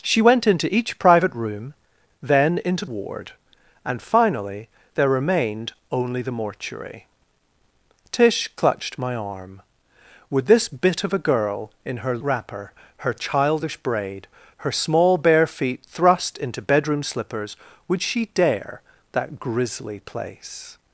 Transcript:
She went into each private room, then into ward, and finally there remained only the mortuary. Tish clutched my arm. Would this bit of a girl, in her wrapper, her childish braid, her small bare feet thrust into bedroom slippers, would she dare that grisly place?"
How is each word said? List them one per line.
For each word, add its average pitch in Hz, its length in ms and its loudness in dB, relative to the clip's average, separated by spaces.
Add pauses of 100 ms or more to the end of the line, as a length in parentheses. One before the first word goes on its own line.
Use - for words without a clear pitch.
She - 200 0
went 233 260 6
into 175 260 2
each 226 240 -2
private 170 360 6
room, 113 400 -6 (480)
then 143 440 2
into 180 200 -2
ward, 101 480 -10 (520)
and 123 160 -4
finally 113 680 0 (280)
there 143 120 4
remained 131 640 0 (180)
only 123 300 -2
the 123 120 -6
mortuary. 110 760 -10 (1040)
Tish - 440 4
clutched - 420 0
my 127 180 -4
arm. 95 460 -10 (680)
Would 135 160 0
this 220 220 4
bit 170 360 -2
of 190 100 -2
a 190 40 -2
girl, 107 540 0 (140)
in 127 120 -6
her 123 240 -4
wrapper, 113 500 -6 (260)
her 117 160 -2
childish 151 640 -2
braid, 101 500 -4 (320)
her 135 120 -4
small 175 460 2
bare 160 300 4
feet 127 360 -4
thrust - 540 2
into 120 240 -6
bedroom 147 420 2
slippers, 110 540 -6 (320)
would 180 120 0
she - 320 -2
dare 143 480 0 (300)
that 131 280 -4
grisly 113 600 -4
place?" - 800 -12 (160)